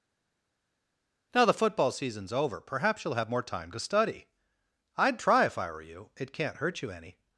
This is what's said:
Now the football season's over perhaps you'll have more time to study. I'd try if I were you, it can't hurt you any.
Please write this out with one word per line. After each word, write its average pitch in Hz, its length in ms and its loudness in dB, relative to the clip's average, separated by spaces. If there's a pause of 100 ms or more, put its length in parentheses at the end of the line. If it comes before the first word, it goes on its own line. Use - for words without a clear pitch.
(1300)
Now 247 120 8
the 190 100 8
football 170 380 2
season's 107 400 -6
over 135 280 -2
perhaps 151 440 -2
you'll 120 160 0
have 113 120 -2
more 123 120 0
time 87 300 -8
to 117 60 -10
study. 202 480 -2 (720)
I'd 226 220 2
try 233 260 6
if 117 140 -2
I 87 120 -4
were 80 120 -12
you, 82 340 -16
it 131 160 -8
can't 139 240 -4
hurt 175 260 -4
you 113 80 -6
any. 87 280 -16 (180)